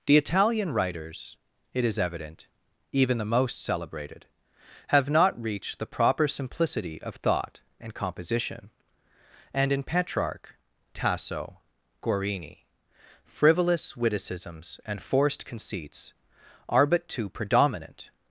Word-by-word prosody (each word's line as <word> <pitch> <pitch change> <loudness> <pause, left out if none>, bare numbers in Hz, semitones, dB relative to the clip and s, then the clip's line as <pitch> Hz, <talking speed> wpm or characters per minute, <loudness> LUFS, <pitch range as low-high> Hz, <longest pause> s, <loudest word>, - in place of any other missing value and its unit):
The 145 - +9
Italian 195 +5 +3
writers, 80 -3 -4 0.4
it 125 -1 0
is 110 -3 +2
evident, 80 -3 -4 0.4
even 130 -2 +3
the 110 - -3
most 120 +3 +1
celebrated, 75 -2 -5 0.6
have 145 -1 +4
not 160 -2 +4
reached 110 -3 -5
the - - -4
proper 155 - +2
simplicity 140 - 0
of - - -8
thought - - -1 0.2
and 110 -1 -11
composition; 105 +5 -3 0.8
and 135 0 +2
in 140 0 +1
Petrarch, 180 +5 -2 0.4
Tasso, - - -2 0.4
Guarini, 100 -5 -3 0.6
frivolous 170 +1 +3
witticisms 90 -8 -1
and 105 -2 -5
forced 140 +8 +1
conceits 100 - -2 0.5
are 140 - +6
but 175 +3 +1
too 110 -9 -4
predominant. - - 0
120 Hz, 110 wpm, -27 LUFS, 95-145 Hz, 0.8 s, The